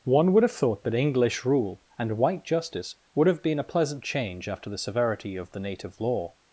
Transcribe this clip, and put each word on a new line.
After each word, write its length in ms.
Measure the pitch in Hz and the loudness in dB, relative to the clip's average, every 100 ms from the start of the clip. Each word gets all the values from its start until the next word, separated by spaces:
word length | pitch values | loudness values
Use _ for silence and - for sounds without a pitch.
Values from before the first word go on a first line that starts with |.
One 300 | 123 135 180 | 4 4 6
would 80 | 196 | 6
have 100 | 226 | 4
thought 320 | - 127 104 | 2 0 0
that 120 | 120 | -2
English 500 | 113 147 127 120 - | 0 2 2 2 0
rule 380 | 127 139 101 95 _ - | 0 2 0 -6 _ -6
and 220 | 113 110 | -4 2
white 240 | 135 185 | 0 0
justice 540 | - 165 - 90 - - _ | -2 -4 -2 -10 -10 -16 _
would 140 | 208 185 | 2 4
have 160 | 165 | 4
been 160 | 160 151 | -2 -2
a 40 | |
pleasant 380 | - 170 151 143 | -2 0 0 -2
change 460 | - 147 107 90 90 | -6 -4 -4 -6 -8
after 200 | 95 - | -8 -8
the 100 | 101 | -8
severity 580 | - 107 120 104 104 92 | -4 0 0 0 -6 -8
of 160 | 87 | -8
the 80 | 101 | -8
native 400 | 98 95 98 - | -8 -8 -10 -6
law. 340 | 113 113 85 _ _ | -4 -2 -6 _ _